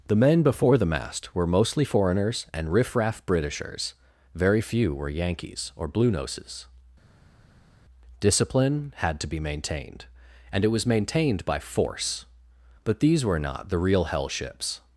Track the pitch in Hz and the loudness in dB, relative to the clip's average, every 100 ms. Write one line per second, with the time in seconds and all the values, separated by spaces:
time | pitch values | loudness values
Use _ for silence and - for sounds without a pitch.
0 | - 107 135 165 135 98 135 131 90 73 | 2 4 6 6 4 4 4 4 4 0
1 | 57 - - 90 85 90 - - 143 110 | -4 -12 -8 -2 2 2 2 0 0 2
2 | 92 95 101 123 - - 80 95 127 123 | 2 0 -2 -4 -8 -8 0 2 2 0
3 | 110 - - 87 73 - - - - - | -2 -4 0 0 0 -6 -10 -8 -10 -10
4 | _ _ _ 82 92 110 - 117 101 69 | _ _ _ 0 2 2 0 0 0 -2
5 | 71 76 87 85 - - - - 78 104 | -6 -4 -4 -4 -8 -12 -14 -8 -4 2
6 | 120 87 65 - - - - - - - | 2 0 -6 -10 -14 -18 -18 -20 -20 -20
7 | - - - - - - - - - - | -20 -20 -20 -20 -20 -20 -20 -20 -20 -20
8 | - - 101 - 113 131 135 147 143 - | -20 2 2 4 2 2 2 0 -6 -4
9 | 85 78 76 80 76 73 - 78 - - | -4 -2 -6 -4 -4 -6 -6 -8 -8 -18
10 | - - - - - 98 107 113 120 113 | -20 -20 -20 -20 -6 0 2 2 2 0
11 | 101 160 156 95 - 76 - - 67 - | 2 0 2 0 -2 -4 -2 -2 -2 -2
12 | - - - - - _ - - - 107 | -8 -8 -14 -20 -20 _ -20 -8 -4 2
13 | 151 160 117 82 71 67 - 87 92 98 | 4 4 2 0 -2 -6 -4 0 4 4
14 | 85 78 67 - 64 - - - _ | 2 -2 -4 -6 -8 -8 -8 -10 _